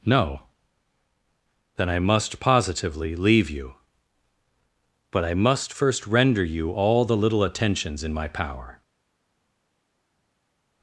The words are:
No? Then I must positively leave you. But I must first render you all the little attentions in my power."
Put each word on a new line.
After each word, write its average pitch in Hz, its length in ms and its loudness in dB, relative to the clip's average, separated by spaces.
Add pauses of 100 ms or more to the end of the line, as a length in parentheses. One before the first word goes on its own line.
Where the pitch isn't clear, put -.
No? 101 380 0 (1400)
Then 90 120 0
I 87 100 0
must 104 400 0
positively 85 760 0
leave 98 340 4
you. 69 260 -12 (1400)
But 90 140 0
I 85 80 -2
must 117 380 0
first - 360 -2
render 113 360 2
you 80 280 -4
all 104 360 2
the 113 120 0
little 107 260 2
attentions 90 600 -2
in 78 80 -4
my 78 160 -4
power." 71 480 -8 (2000)